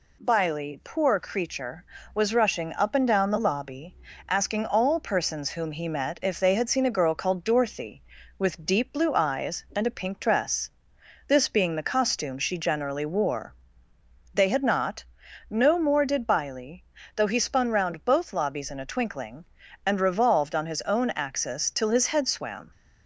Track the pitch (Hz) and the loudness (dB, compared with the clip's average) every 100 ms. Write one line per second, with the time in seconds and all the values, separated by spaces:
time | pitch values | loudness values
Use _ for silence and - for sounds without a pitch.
0 | _ _ - 226 180 151 143 143 - - | _ _ 0 2 2 0 -6 -10 -8 0
1 | 294 196 - 202 170 - 123 170 - - | 2 2 0 -4 -4 -6 -10 -10 -18 -20
2 | - 208 208 233 208 - 160 - 208 277 | -8 -2 2 4 2 0 -6 -2 0 2
3 | 254 208 196 214 208 143 139 131 165 - | 2 2 2 2 0 -2 -6 -12 -14 -18
4 | - - - 190 - 214 220 214 254 320 | -20 -20 -4 -2 -2 -4 0 2 4 0
5 | - 190 - 156 147 170 160 147 170 151 | 0 -2 -2 -6 -6 -4 -6 -4 -4 -2
6 | 135 170 190 175 185 196 240 262 262 202 | -4 -2 -4 2 2 2 0 2 2 2
7 | 165 156 185 185 190 240 226 - 110 - | 2 2 0 0 2 2 2 -4 -12 -14
8 | - - - - 190 - 156 196 254 294 | -20 -20 -20 -2 -2 -2 0 0 0 0
9 | 330 - 156 135 139 175 - 202 226 - | 2 2 0 -2 -4 -8 -6 -4 -4 -4
10 | 190 196 233 156 110 - - _ _ _ | -8 -2 2 2 0 -6 -6 _ _ _
11 | - - - 285 - 214 180 160 - 262 | -20 -20 2 2 4 0 0 -2 0 0
12 | 240 - 143 131 - 175 165 151 143 143 | 0 -2 -6 -4 -4 -2 -2 -2 -2 -4
13 | 151 190 190 117 - - - - _ _ | -2 0 0 -2 -6 -18 -20 -20 _ _
14 | _ - - - 196 262 269 156 131 - | _ -20 -4 2 4 4 2 2 0 -4
15 | - - - - - 214 262 349 302 294 | -18 -20 -20 -20 -6 4 4 4 2 2
16 | 277 277 226 185 143 127 127 180 _ - | 2 0 2 0 0 -10 -12 -18 _ -20
17 | - - 214 226 - 262 240 220 185 160 | -12 0 2 2 0 0 2 2 0 -2
18 | - 294 - 185 143 143 139 139 135 - | 2 2 2 -2 -2 -2 -8 -8 -6 -4
19 | 233 139 110 135 - _ - - 196 202 | -4 -6 -10 -12 -18 _ -20 -6 -2 2
20 | 190 180 240 175 147 160 160 156 - 214 | 2 4 4 4 2 -2 -2 -6 -2 0
21 | 247 - 139 - 135 127 - - 214 240 | 0 -2 -6 -6 -6 -4 -4 -2 2 2
22 | 247 311 262 - 123 98 - _ _ _ | 2 0 -2 -6 -8 -10 -14 _ _ _